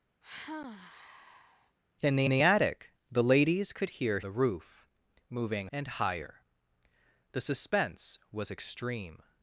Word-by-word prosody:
In 145 -2 +3
the 135 0 +4
the 135 +2 +5
attic 195 +6 +4 0.2
the 120 -1 +3
ladies 150 +10 +5
could 195 -2 -4
hear 110 - -1
the 100 - -9
roof, 120 -6 -2 0.4
moving 110 -5 -4
and 145 0 -5
higher. - - -4 0.9
The - - -3
suspense - - 0
was - - -6
extreme. 110 -10 -7
130 Hz, 110 wpm, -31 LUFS, 110-145 Hz, 0.9 s, the